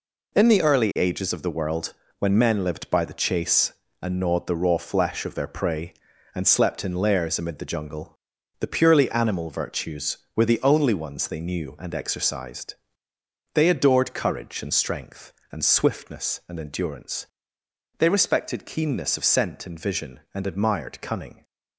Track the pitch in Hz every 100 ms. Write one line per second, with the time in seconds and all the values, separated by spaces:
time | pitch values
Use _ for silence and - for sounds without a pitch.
0 | _ _ _ - 233 202 156 135 110 -
1 | 90 82 95 85 85 78 76 80 - _
2 | _ _ 98 101 120 107 90 82 - 85
3 | 82 - - 90 82 - - - _ _
4 | 92 92 90 87 - 85 90 85 - 95
5 | 85 - 90 - 71 - 90 80 85 _
6 | _ _ _ 90 95 - 110 - 98 90
7 | 104 95 85 - 85 76 80 82 76 76
8 | 80 _ _ _ _ _ - - 165 156
9 | 131 117 113 92 82 73 69 - 85 73
10 | - - _ - 113 117 135 156 139 95
11 | 76 71 - 80 85 90 71 76 87 80
12 | - - - 69 64 62 - - _ _
13 | _ _ _ _ _ - 165 151 139 127
14 | 127 - 98 67 57 - 71 - - 80
15 | - - - _ _ 78 - - - -
16 | - 73 - - - 87 76 71 87 67
17 | - - - _ _ _ _ _ _ _
18 | 165 196 - 131 - 113 - - 156 113
19 | 71 - - - 101 73 92 82 104 90
20 | 69 62 _ 98 95 90 110 95 62 -
21 | - 107 71 - _ _ _